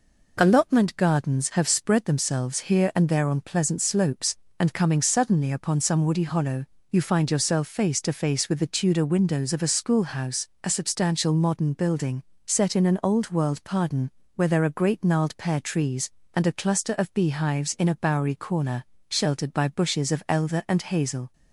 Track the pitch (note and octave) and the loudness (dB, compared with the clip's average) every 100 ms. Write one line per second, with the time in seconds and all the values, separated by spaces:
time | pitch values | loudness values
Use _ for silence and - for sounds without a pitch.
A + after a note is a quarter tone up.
0 | _ _ _ - F3+ B3+ D#4+ B3+ G3+ - | _ _ _ 2 6 6 4 2 2 2
1 | F3 D3+ C#3+ C3+ C3+ - D#3+ - - A3 | 2 2 0 -2 0 0 0 -2 2 0
2 | G3 C#3+ - C3+ B2+ C#3 - F#3+ F#3 - | 2 -2 0 -2 -2 -6 0 2 2 2
3 | E3 D#3 D3 C#3+ - F3+ D#3 E3 - G3+ | 2 2 2 -2 -2 -2 0 -2 -2 0
4 | F3 - - - - _ E3+ - F3 D#3 | 0 0 -6 -8 -18 _ -2 2 2 2
5 | C3 - B3 E3+ C#3 C3+ - D3+ - D#3+ | 2 0 2 2 0 -2 -2 -2 0 0
6 | D#3 E3 D#3+ E3+ C#3 C3 C#3 - _ F#3+ | 2 0 0 -2 -2 -4 -8 -16 _ -2
7 | - E3+ D#3 D3 - D#3+ D3+ - G3 C3+ | 2 0 2 0 0 0 -2 -2 -2 0
8 | - D3+ D3+ C#3 - D3 D#3+ - F#3+ E3 | -4 -2 -2 -2 -2 -2 -2 0 0 2
9 | D3+ F#3 F#3 C#3+ C3+ D#3 D#3+ - - A#3 | 2 2 2 0 -2 -2 -2 -2 0 0
10 | E3 C3+ C3 B2+ - _ F#3 - E3+ - | 0 -4 -6 -6 -10 _ -6 -4 -4 -2
11 | F3 E3 D#3+ D#3 E3 D#3+ D3+ C#3+ F3 D#3+ | 0 0 2 2 2 0 -2 0 -2 -2
12 | C3+ B2+ - - - - G3 G3 F3+ F3+ | -4 -6 -10 -18 -4 0 2 2 2 2
13 | F#3+ A3 A3 F3 D3+ C#3+ - F#3+ E3+ C3+ | 0 0 0 -2 -2 -4 -4 -2 -2 -2
14 | C3 - - - F3 E3 D#3+ - F#3 G#3+ | -4 -8 -16 -2 0 2 0 0 0 2
15 | F3+ D#3+ D#3 - F3 D3+ - E3+ C#3+ B2+ | 2 2 0 -2 -2 -2 -2 -2 -2 -2
16 | - - - - F3 - G3 G3 - G#3 | -8 -12 -6 0 0 0 -2 -2 -2 -4
17 | F#3 - E3+ C#3+ D#3 C#3+ D3 - F3 D#3+ | -2 0 0 0 -2 -2 -4 0 0 0
18 | D#3+ D3 C#3+ C#3 - E3+ C3+ B2 - - | 0 0 -2 -4 -4 -2 -2 -4 -8 -20
19 | _ - E3+ C#3 C#3+ D3+ C#3+ - E3+ D#3 | _ -2 0 0 -2 -2 -2 0 -2 0
20 | C#3 D3+ - D#3+ D#3 E3 - F3+ - F3+ | -2 -2 0 -2 0 -4 0 -2 0 -2
21 | C3+ C3 B2+ _ _ | -2 -4 -10 _ _